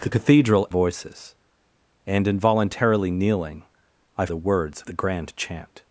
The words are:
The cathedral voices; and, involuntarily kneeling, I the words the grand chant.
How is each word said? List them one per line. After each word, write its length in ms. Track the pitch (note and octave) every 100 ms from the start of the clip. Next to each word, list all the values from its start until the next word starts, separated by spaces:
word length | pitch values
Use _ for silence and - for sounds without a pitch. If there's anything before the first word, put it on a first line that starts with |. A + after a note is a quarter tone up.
The 80 | -
cathedral 600 | A2 - D3 A#2 G2+ G2+
voices; 680 | F2+ F2+ - - - - _ _ _ _ _ _ _ -
and, 180 | G2 G2+
involuntarily 840 | G2 A2 A2 G2+ - A#2 G#2+ F#2+
kneeling, 540 | F2+ G2+ G2+ D#2 D#2 - _ _ _ _ -
I 80 | F#2
the 100 | E2
words 460 | F2+ F#2+ D#2 - -
the 80 |
grand 420 | F2 F#2+ F2+ D#2+ -
chant. 440 | - E2+ - - _